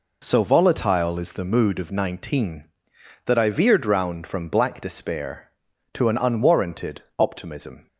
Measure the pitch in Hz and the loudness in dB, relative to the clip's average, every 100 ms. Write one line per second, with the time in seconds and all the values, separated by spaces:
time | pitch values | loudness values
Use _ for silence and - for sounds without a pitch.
0 | _ _ - 123 95 147 180 - 107 90 | _ _ 0 0 4 4 4 2 2 2
1 | 85 87 87 - 92 117 107 95 85 98 | 0 -2 -6 -6 0 2 2 0 -4 -4
2 | 95 90 - 143 98 78 - _ _ _ | -4 -4 -4 -2 -2 -6 -14 _ _ _
3 | - _ - 120 110 104 220 196 110 98 | -20 _ 0 2 2 2 2 2 2 0
4 | 90 85 - 90 82 107 123 - 95 - | 0 -6 -6 -6 0 0 0 -2 -6 -6
5 | - 80 69 71 - _ _ _ _ - | -4 -6 -6 -10 -16 _ _ _ _ 0
6 | 120 110 123 113 135 160 90 82 78 71 | 0 2 0 2 4 4 0 -4 -8 -10
7 | _ - 110 - 85 73 67 67 _ | _ -2 -2 -2 -12 -10 -10 -14 _